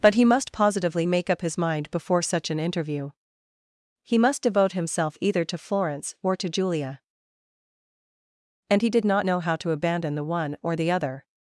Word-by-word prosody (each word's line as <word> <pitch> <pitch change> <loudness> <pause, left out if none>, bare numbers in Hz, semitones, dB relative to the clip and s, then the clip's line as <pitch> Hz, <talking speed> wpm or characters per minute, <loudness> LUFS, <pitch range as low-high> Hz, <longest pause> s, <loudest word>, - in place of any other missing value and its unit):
But 210 0 +8
he 245 +1 +7
must 240 +3 +4
positively 190 -6 +1
make 180 +1 0
up 180 - +1
his 165 -3 -3
mind 160 -3 -1
before 175 +1 0
such 170 -2 -1
an 155 -1 -2
interview. 155 -4 -4 0.9
He 235 - +1
must 250 +5 +4
devote 200 -6 +3
himself 165 -3 -2
either 185 -3 +1
to 175 +2 -5
Florence 170 -6 -3
or 190 0 +1
to 185 0 -4
Julia; 160 -7 -2 1.7
and 200 0 +5
he 230 - +3
did 230 -1 +2
not 200 -1 +2
know 180 -1 +1
how 165 -2 0
to 165 0 -3
abandon 170 -1 -1
the 150 0 -4
one 160 -2 -3
or 165 0 -2
the 165 +1 0
other. 140 -7 -2
175 Hz, 185 wpm, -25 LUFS, 160-195 Hz, 1.7 s, But